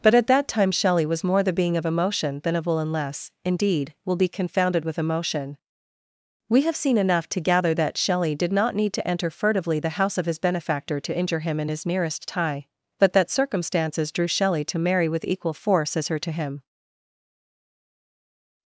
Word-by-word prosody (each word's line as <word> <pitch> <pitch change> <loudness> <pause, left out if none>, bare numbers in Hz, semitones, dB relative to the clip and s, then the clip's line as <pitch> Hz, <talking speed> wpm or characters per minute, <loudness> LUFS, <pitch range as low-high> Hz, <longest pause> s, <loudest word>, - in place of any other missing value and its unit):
But 215 +1 +7
at 240 -2 +5
that 275 +2 +4
time 200 -3 +2
Shelley 180 -3 +3
was 165 +1 -2
more 190 +2 +3
the 190 -2 0
being 175 -1 +1
of 165 - -3
emotion 165 -4 -1
than 165 0 0
of 170 - -2
will 165 -2 +1
unless, 155 -2 -4
indeed, 180 -5 0
will 185 -2 -1
be 185 +1 +3
confounded 180 -2 0
with 160 0 -4
emotion. 160 -3 -2 0.9
We 250 +5 +5
have 330 0 0
seen 270 -6 +2
enough 180 -5 +2
to 190 - -2
gather 180 -1 +3
that 160 -2 0
Shelley 180 -5 +1
did 175 +4 -1
not 200 +4 +2
need 210 -1 0
to - - -3
enter 175 -1 -1
furtively 175 -3 0
the 160 +3 -4
house 195 0 +1
of 180 - 0
his 165 -2 -2
benefactor 160 -5 -2
to 140 - -5
injure 175 -2 0
him 155 -1 -3
in 150 0 -3
his 155 +1 -5
nearest 175 -3 -2
tie, 150 -6 -3 0.3
but 195 -2 +6
that 190 -3 +4
circumstances 170 - -1
drew 175 +1 0
Shelley 175 -3 +1
to 165 +2 -3
Mary 175 0 +2
with 165 0 -3
equal 180 -3 -2
force 160 -2 +1
as 155 -2 -1
her 160 -2 -1
to 165 +2 -4
him. 145 -3 -5
170 Hz, 195 wpm, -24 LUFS, 160-190 Hz, 0.9 s, But